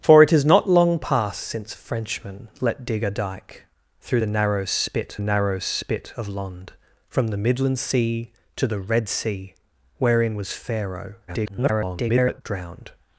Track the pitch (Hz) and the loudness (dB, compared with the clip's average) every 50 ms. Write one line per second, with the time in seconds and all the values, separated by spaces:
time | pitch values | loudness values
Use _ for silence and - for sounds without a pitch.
0 | - - 156 156 156 147 170 151 135 147 165 - - - 180 175 175 170 170 165 | 8 10 10 10 10 8 6 4 6 6 6 6 6 4 4 4 6 4 2 0
1 | - - 143 123 107 101 - - - - - 113 107 - - - - - 123 117 | 0 0 0 0 0 -2 -6 -8 -10 -8 -8 -8 -8 -10 -16 -18 -10 -6 -6 -6
2 | 110 - - - - 101 95 101 - 107 _ - 131 120 92 - 123 117 113 107 | -4 -6 -8 -8 -8 -12 -12 -12 -16 -18 _ -2 -2 -2 -2 -2 -6 -4 -4 -2
3 | 110 101 101 - 104 95 95 92 _ - - - - _ _ _ _ _ _ _ | -2 -4 -2 -4 -4 -4 -6 -10 _ -20 -20 -20 -20 _ _ _ _ _ _ _
4 | - - 131 120 110 104 104 107 107 104 104 98 98 - - - - - - 117 | -6 -2 0 0 0 0 0 0 2 2 0 0 -2 -4 -4 -4 -4 -4 -4 -4
5 | 104 - - - 104 104 104 104 101 98 95 95 - - - - - - 113 104 | -6 -4 -6 -4 -2 0 2 2 2 0 -2 -2 -4 -6 -8 -8 -4 -4 -4 -4
6 | - - - - 107 101 98 101 98 95 92 90 92 - - - _ _ _ _ | -4 -12 -10 -8 -8 -6 -6 -6 -6 -8 -10 -12 -16 -18 -20 -20 _ _ _ _
7 | _ _ - 139 120 113 104 101 104 120 127 127 135 131 131 123 - - - 127 | _ _ -2 -2 -2 0 -2 0 0 0 0 2 0 0 0 -2 -4 -2 0 0
8 | 117 117 113 117 117 - _ _ _ _ _ - 139 113 110 101 92 101 113 117 | 0 0 -2 -4 -8 -10 _ _ _ _ _ -4 -2 -2 -2 -4 -2 0 0 0
9 | 113 - - - - 113 104 95 95 95 _ _ _ _ _ _ _ _ _ _ | 0 -2 -6 -4 -4 -4 -4 -4 -8 -14 _ _ _ _ _ _ _ _ _ _
10 | 131 120 117 117 117 113 110 104 95 - - - - - 117 110 104 95 92 92 | 0 2 4 2 2 0 -2 -4 -6 -8 -10 -10 -6 -6 -4 -4 -4 -6 -6 -8
11 | 92 92 104 - _ - 87 117 107 - 101 98 127 - 110 110 101 92 92 87 | -10 -12 -14 -16 _ -8 -4 -4 -4 -4 -4 -2 0 0 0 0 -2 -4 -4 -4
12 | 120 113 117 131 127 120 - - _ - 101 92 90 85 87 - - - - _ | -2 2 2 2 2 0 -2 -6 _ -8 -6 -6 -6 -10 -12 -14 -16 -18 -20 _
13 | _ _ _ | _ _ _